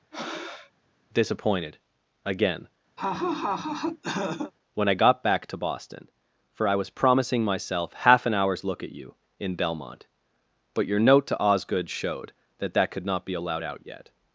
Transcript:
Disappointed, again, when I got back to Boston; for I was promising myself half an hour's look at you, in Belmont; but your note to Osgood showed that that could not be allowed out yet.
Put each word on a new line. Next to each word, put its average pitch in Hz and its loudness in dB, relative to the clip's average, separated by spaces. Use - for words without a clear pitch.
Disappointed, 98 0
again, 95 0
when 101 2
I 98 2
got 113 4
back 98 0
to 95 -10
Boston; 80 -8
for 110 0
I 101 4
was 98 0
promising 127 2
myself 90 -2
half 123 6
an 113 0
hour's 98 0
look 92 -4
at 85 -10
you, - -14
in 92 -4
Belmont; 82 -6
but 107 0
your 101 0
note 135 6
to - -2
Osgood 98 0
showed - -6
that 95 -6
that 95 2
could 90 -8
not 92 -2
be 92 -6
allowed 85 -4
out 76 -8
yet. 50 -16